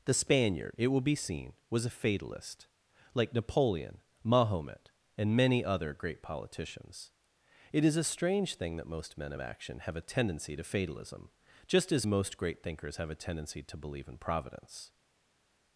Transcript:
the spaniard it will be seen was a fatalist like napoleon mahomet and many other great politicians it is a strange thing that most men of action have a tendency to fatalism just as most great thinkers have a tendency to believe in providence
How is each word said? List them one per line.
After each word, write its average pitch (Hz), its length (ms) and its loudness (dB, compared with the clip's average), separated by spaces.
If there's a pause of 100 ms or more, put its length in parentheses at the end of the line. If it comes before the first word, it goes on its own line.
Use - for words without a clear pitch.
the 135 100 4
spaniard 98 640 4
it 117 80 4
will 135 140 4
be 147 140 2
seen 69 380 -6 (160)
was 117 140 2
a 120 60 -2
fatalist - 760 -2 (460)
like 117 200 2
napoleon 107 680 2 (240)
mahomet 104 680 2 (260)
and 107 180 4
many 127 260 6
other 82 300 0
great 78 300 -6
politicians - 880 -10 (640)
it 151 100 4
is 156 140 6
a 165 60 2
strange 190 520 0
thing 82 220 -4
that 73 100 -8
most 80 300 -8
men 73 160 -6
of 69 80 -8
action 60 400 -10
have 80 160 -8
a 82 60 -6
tendency 85 540 -2
to 78 80 -8
fatalism 78 680 -6 (360)
just 185 260 2
as 120 140 2
most 101 340 2
great 87 240 -4
thinkers 78 360 -8
have 82 120 -6
a 78 60 -6
tendency 78 480 -8
to - 140 -14
believe 71 320 -10
in 60 80 -14
providence - 760 -6 (840)